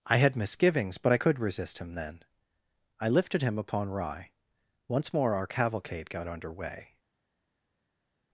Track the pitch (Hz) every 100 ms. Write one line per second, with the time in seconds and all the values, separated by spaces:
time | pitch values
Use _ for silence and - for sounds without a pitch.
0 | - 120 139 127 101 - 180 156 98 92
1 | 127 123 165 135 107 92 90 - 87 85
2 | 78 80 _ _ _ _ _ _ _ _
3 | 113 139 180 170 131 107 104 107 101 98
4 | 82 76 - _ _ _ _ _ - -
5 | 151 160 127 101 95 - 117 107 - 85
6 | 78 90 85 82 80 85 80 - - _
7 | _ _ _ _ _ _ _ _ _ _
8 | _ _ _